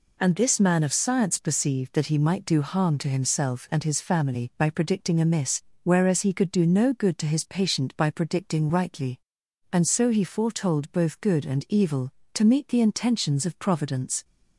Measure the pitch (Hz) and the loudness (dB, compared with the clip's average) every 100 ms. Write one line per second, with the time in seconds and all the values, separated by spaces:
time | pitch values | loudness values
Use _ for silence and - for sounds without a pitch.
0 | _ _ 185 165 254 - 190 170 151 - | _ _ 0 2 0 2 2 4 0 -2
1 | - 254 196 - - - 151 131 131 156 | -2 0 0 -2 -4 -2 -2 -2 -2 -2
2 | 147 151 151 190 - 156 143 190 185 143 | 0 2 2 0 0 0 0 0 0 0
3 | 143 135 127 - 135 123 - 156 156 139 | -2 -2 -2 -2 -2 -4 -4 -4 -2 -4
4 | - 175 139 120 120 _ 156 - 160 190 | -2 0 0 -4 -8 _ -2 0 -2 -2
5 | - 165 160 165 131 - - - 170 180 | 0 2 2 2 -2 -6 -10 -8 2 4
6 | 185 180 202 185 185 185 170 185 254 262 | 4 2 -2 0 0 2 2 4 2 0
7 | 196 165 151 156 - 180 185 - 131 - | -2 -2 -4 -4 -4 -4 -2 -2 -4 -2
8 | 151 - 165 175 - 160 151 175 180 - | -2 -2 -4 -4 -2 -2 0 0 -2 -6
9 | 131 127 _ _ _ _ _ 180 165 - | -8 -8 _ _ _ _ _ 0 0 2
10 | 240 220 180 - 226 - 196 151 143 180 | 2 2 0 -2 -4 -2 -2 -2 -2 -2
11 | 165 - 214 160 156 135 - 208 185 139 | -2 -2 0 0 0 -4 0 0 2 0
12 | 127 _ - - 214 269 - 240 220 - | -4 _ -14 2 4 4 2 2 2 0
13 | 240 226 - 139 170 - - 160 143 131 | -2 -2 0 -2 -2 -4 -2 -2 -2 -4
14 | 127 - _ _ _ | -4 -8 _ _ _